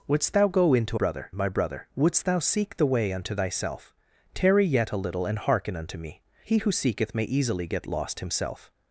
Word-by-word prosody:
Wouldst 150 Hz, +1 st, +1 dB
thou 205 Hz, 0 st, +6 dB
go 180 Hz, -6 st, +4 dB
into 115 Hz, -3 st, +1 dB
brother, -, -, -2 dB
my 100 Hz, 0 st, -1 dB
brother? 95 Hz, -, -3 dB
Wouldst 160 Hz, +5 st, +3 dB
thou 180 Hz, -1 st, +2 dB
seek 205 Hz, +5 st, 0 dB
the 155 Hz, -, +4 dB
way 120 Hz, -7 st, +1 dB
unto 95 Hz, +3 st, -5 dB
thyself? 95 Hz, -2 st, -4 dB, 0.4 s
Tarry 195 Hz, +2 st, +5 dB
yet 125 Hz, -, +1 dB
a 105 Hz, -, -2 dB
little 90 Hz, -1 st, -3 dB
and 105 Hz, +1 st, -2 dB
hearken 105 Hz, -2 st, 0 dB
unto 80 Hz, +3 st, -8 dB
me. 80 Hz, -2 st, -12 dB, 0.2 s
"He 225 Hz, -1 st, +3 dB
who 215 Hz, -1 st, 0 dB
seeketh 110 Hz, -, 0 dB
may 110 Hz, -1 st, -1 dB
easily 115 Hz, -9 st, -1 dB
get -, -, -5 dB
lost -, -, -4 dB
himself. -, -, -4 dB
120 Hz, 200 wpm, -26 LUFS, -, 0.4 s, thou